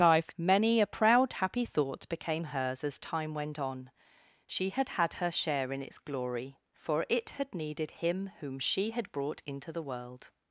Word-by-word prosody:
life 165 -1 +7
Many 200 +6 +5
a 210 - +5
proud 235 +5 +6
happy 190 +6 0
thought 145 - -2
became 165 -1 -2
hers 130 -2 -2
as 145 -2 +2
time 155 -1 -3
went 150 0 -4
on. 130 -1 -5 0.6
She 190 +1 +1
had 265 +4 0
had 170 -3 +2
her 175 - +2
share 140 -6 +1
in 135 0 -3
its - - -8
glory, 130 -1 -5 0.2
for 155 0 -1
it 240 -1 +1
had 280 -1 -4
needed 155 -2 -4
him 185 +3 -2
whom 135 -3 -6
she 195 +10 +2
had 230 -2 -4
brought 145 +1 -3
into 140 +3 -7
the 165 0 -5
world. 125 -2 -9
155 Hz, 185 wpm, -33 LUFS, 135-190 Hz, 0.6 s, life